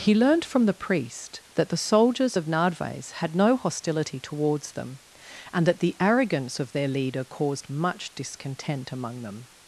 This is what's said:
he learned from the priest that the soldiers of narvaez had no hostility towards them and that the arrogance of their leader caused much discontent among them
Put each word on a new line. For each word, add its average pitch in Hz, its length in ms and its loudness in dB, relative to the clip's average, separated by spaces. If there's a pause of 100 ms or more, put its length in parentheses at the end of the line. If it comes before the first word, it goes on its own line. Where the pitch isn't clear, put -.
he 214 140 6
learned 277 280 6
from 247 220 2
the 196 80 4
priest - 680 -4 (120)
that 160 160 2
the 170 80 -2
soldiers 240 580 4
of 160 140 0
narvaez 160 720 -2
had 165 160 -4
no 214 220 6
hostility 156 640 -2
towards 147 500 -2
them 131 280 -10 (540)
and 170 120 4
that 170 160 4
the 170 180 0
arrogance 185 640 2
of 127 100 -4
their 143 160 -2
leader 131 380 -2
caused 143 440 -4
much 156 460 -4
discontent 135 760 -8
among 123 300 -8
them 110 260 -12 (180)